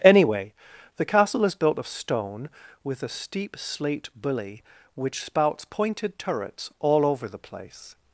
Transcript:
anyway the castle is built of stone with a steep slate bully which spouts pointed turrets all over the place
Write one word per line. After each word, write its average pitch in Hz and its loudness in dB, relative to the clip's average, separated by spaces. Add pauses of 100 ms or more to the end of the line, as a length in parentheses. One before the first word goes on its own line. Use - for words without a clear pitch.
anyway 123 6 (460)
the 165 0
castle 208 2
is 185 0
built 156 2
of 123 -8
stone 110 -6 (340)
with 135 -6
a 123 -8
steep - -10
slate - -6 (100)
bully 107 -6 (320)
which 135 -6
spouts - 0
pointed 214 -4
turrets - -6 (100)
all 147 4
over 127 0
the - -12
place - -16 (180)